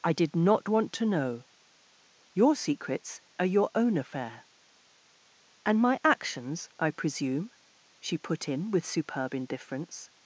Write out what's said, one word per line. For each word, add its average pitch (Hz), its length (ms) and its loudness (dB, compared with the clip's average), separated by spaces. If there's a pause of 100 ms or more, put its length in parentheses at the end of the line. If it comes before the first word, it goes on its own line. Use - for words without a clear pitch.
I 165 100 2
did 160 220 2
not 185 340 4
want 220 240 2
to 226 120 -2
know; 131 380 0 (880)
your 262 220 6
secrets - 680 -6 (180)
are 185 60 2
your 196 280 2
own 226 240 2
affair." 123 480 -6 (1200)
"And 214 140 4
my 247 240 2
actions, 147 720 0
I 160 140 2
presume?" 147 600 -2 (480)
she - 180 -4
put - 300 -4
in 160 240 -2
with 180 140 0
superb 139 480 -4
indifference. 131 760 -8 (140)